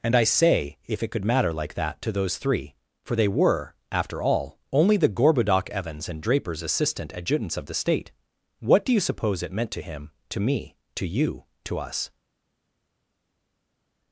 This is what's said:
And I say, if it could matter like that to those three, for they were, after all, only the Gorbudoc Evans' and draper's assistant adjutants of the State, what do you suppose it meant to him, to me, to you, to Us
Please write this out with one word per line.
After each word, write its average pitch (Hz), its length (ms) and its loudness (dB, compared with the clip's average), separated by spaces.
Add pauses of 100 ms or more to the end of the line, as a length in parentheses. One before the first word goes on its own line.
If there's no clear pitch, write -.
And 117 120 2
I 120 80 6
say, 104 540 2 (100)
if 113 160 -2
it 110 80 -4
could 98 140 -4
matter 110 280 2
like 78 220 -4
that 78 260 -4
to 117 100 -2
those 98 260 -2
three, 90 380 -2 (280)
for 120 120 -2
they 107 120 4
were, 101 480 0 (160)
after 85 300 -2
all, 90 360 -2 (140)
only 190 260 4
the 160 120 4
Gorbudoc 104 600 4
Evans' 80 400 -6
and 78 140 -6
draper's 90 400 0
assistant 82 500 -2
adjutants 101 440 -2
of 73 100 -6
the 82 60 -8
State, - 380 -2 (480)
what 156 260 4
do 254 80 2
you 226 60 4
suppose 101 440 -2
it 80 80 -8
meant 110 200 -2
to - 100 -6
him, 73 300 -8 (180)
to - 100 -4
me, 104 360 -2 (200)
to 92 120 -4
you, 90 360 -2 (220)
to 90 120 -4
Us - 340 -6 (2000)